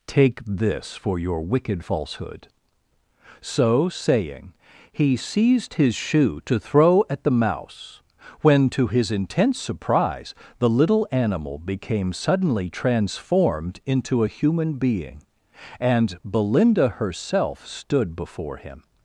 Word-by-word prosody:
Take 135 -3 +3
this 105 0 -3
for 95 -3 -4
your 85 -2 -3
wicked 100 -1 -3
falsehood!" - - -7 0.9
So 125 +10 +2
saying, 85 - -2 0.4
he 140 -4 +2
seized 230 - +1
his 135 -9 +3
shoe 130 - +1
to 125 -4 +1
throw 170 - +5
at 140 0 -6
the 150 - +2
mouse; 110 - -2 0.4
when, 140 -4 +6
to 130 -3 +1
his 115 +1 0
intense 170 - 0
surprise, - - -2 0.2
the 120 -1 +3
little 165 - +3
animal 95 - -2
became 95 +2 -4
suddenly 130 - 0
transformed 105 - -1
into 130 -3 0
a 110 - +2
human 160 +5 -1
being, 105 - -3 0.6
and 115 -7 +1
Belinda 120 - +3
herself 100 - -4
stood 80 -1 -3
before - - -9
him. - - -17
120 Hz, 120 wpm, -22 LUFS, 95-150 Hz, 0.9 s, when